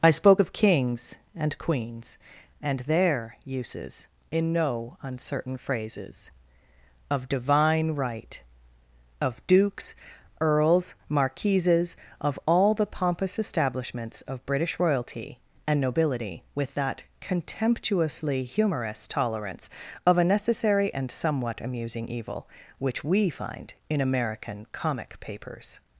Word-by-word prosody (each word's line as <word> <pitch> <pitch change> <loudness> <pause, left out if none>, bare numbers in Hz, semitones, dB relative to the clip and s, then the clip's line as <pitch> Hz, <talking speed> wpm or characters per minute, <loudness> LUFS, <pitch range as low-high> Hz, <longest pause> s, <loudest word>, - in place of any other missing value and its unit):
I 165 - +11
spoke 195 +5 +8
of 200 - +2
kings 130 - +3 0.2
and 155 -3 -3
queens 115 -7 -2 0.4
and 135 -3 -2
their 150 -6 +1
uses 130 -3 -2 0.2
in 165 +1 0
no 125 -8 -1
uncertain 130 0 -1
phrases, 115 -4 -5 0.8
of 130 -1 -1
divine 150 +5 +3
right, 125 -6 -5 0.8
of 125 - -2
dukes, 195 +2 +5 0.4
earls, 160 +3 +3 0.2
marquises 170 +5 +2 0.2
of 145 -1 -1
all 190 +6 +5
the 210 - +1
pompous 185 +1 -2
establishments 125 - 0
of 130 -1 -9
British 145 +6 -1
royalty 145 -9 -1 0.3
and 150 -1 +2
nobility 125 - -1
with 140 -1 -4
that 140 -2 -2 0.2
contemptuously 175 - +1
humorous 125 - -1
tolerance 110 -5 -3 0.3
of 180 0 +6
a 175 - +5
necessary 205 0 +4
and 130 -2 -3
somewhat 125 -6 +2
amusing 115 -1 -5
evil 120 -2 -8 0.3
which 135 -2 -2
we 190 +5 +2
find 135 - -9
in 150 -2 0
American 110 -5 -3
comic - - -5
papers. - - -4
145 Hz, 115 wpm, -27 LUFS, 125-175 Hz, 0.8 s, I